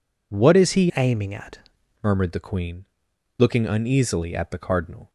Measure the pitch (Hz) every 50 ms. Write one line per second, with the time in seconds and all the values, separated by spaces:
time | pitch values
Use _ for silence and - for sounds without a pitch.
0 | _ _ _ _ _ _ 196 202 107 151 175 190 185 - - 196 185 175 - 139
1 | 127 127 120 107 101 98 101 - - - - - _ _ _ _ _ _ _ _
2 | - 107 101 95 95 85 - 90 - - 104 92 87 85 85 92 98 _ _ _
3 | _ _ _ _ _ _ _ - 123 120 - 120 110 82 101 110 113 117 135 139
4 | 123 - - 85 85 85 87 - 87 - - 87 - - 95 90 85 85 85 -
5 | - -